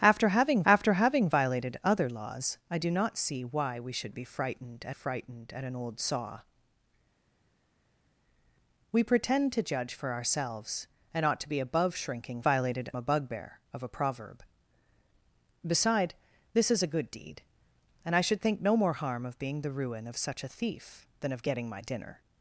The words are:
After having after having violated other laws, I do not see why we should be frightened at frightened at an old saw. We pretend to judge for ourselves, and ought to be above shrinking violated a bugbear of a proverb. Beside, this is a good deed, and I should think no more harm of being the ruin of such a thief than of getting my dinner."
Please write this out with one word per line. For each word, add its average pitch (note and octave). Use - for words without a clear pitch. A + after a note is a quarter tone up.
After G#3+
having A#3+
after G3+
having A#3
violated B2+
other F3+
laws, A#2
I F3
do E3+
not F#3+
see B2+
why B2+
we B2
should A#2
be B2
frightened A#2+
at C3+
frightened A#2+
at C3+
an B2+
old A#2+
saw. A2
We A3+
pretend B3+
to A3+
judge B2+
for C3
ourselves, A#2+
and D#3+
ought D3
to D3
be D3
above E3
shrinking A#2+
violated B2+
a B2
bugbear B2+
of B2
a B2
proverb. B2
Beside, F#3
this A3
is G3+
a F3
good D3
deed, -
and E3+
I F3+
should F#3
think A3
no G#3
more F#3+
harm B2+
of B2
being C#3+
the D3
ruin B2
of A#2+
such -
a C3
thief -
than C#3+
of B2+
getting A#2+
my G#2
dinner." G2